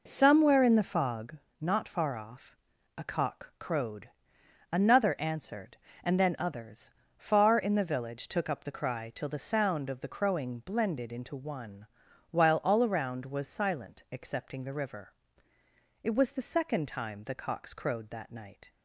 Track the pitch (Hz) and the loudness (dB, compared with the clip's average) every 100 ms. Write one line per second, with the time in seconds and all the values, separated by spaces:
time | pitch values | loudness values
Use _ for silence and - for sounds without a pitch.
0 | - - 269 302 302 269 254 220 - 175 | 2 6 8 8 8 6 6 4 2 0
1 | 131 113 113 156 _ _ 156 208 202 - | -2 -4 -10 -16 _ _ -2 -2 -2 -2
2 | 151 120 107 123 - _ _ _ _ - | -2 -4 -10 -16 -20 _ _ _ _ -12
3 | - - 135 - - _ - 160 117 104 | -6 -2 -2 -4 -20 _ -4 -2 -2 -8
4 | - _ _ _ _ _ _ 175 208 254 | -16 _ _ _ _ _ _ 2 6 6
5 | 220 - 160 160 - 107 95 - _ - | 4 0 -4 -4 -6 -10 -12 -20 _ -8
6 | - 185 185 - 175 127 110 107 - _ | -2 2 2 2 -4 -4 -12 -12 -12 _
7 | _ _ - 208 214 226 202 208 175 139 | _ _ 2 4 6 4 2 0 0 -2
8 | 117 117 - 175 165 143 - - 139 117 | -2 -8 -4 -4 -2 -6 -6 -4 -4 -4
9 | 113 - 147 143 - 220 202 160 139 131 | -8 -6 -6 -4 -2 2 2 0 -4 -6
10 | 139 - 202 175 127 120 - 220 214 139 | -8 -2 0 0 -4 -8 -6 -2 -2 -2
11 | 117 120 123 135 147 139 113 101 107 _ | -6 -8 -8 -8 -8 -8 -10 -14 -20 _
12 | _ _ _ 165 160 160 175 214 240 185 | _ _ _ 4 6 6 4 4 4 2
13 | 131 127 131 139 139 - 202 151 98 - | -2 -4 -4 -4 -4 -2 -2 -2 -8 -16
14 | _ 131 - 131 _ 131 131 143 135 104 | _ -10 -6 -6 _ -10 -8 -6 -6 -8
15 | 95 _ _ _ _ _ _ _ _ _ | -16 _ _ _ _ _ _ _ _ _
16 | 247 220 269 - - 339 320 202 147 - | -2 2 2 0 0 0 0 -2 -2 -4
17 | 113 104 110 131 - 120 - - 151 117 | -8 -8 -8 -8 -6 -6 -6 -6 -4 -4
18 | 110 113 110 117 101 98 - _ | -8 -12 -12 -14 -16 -18 -20 _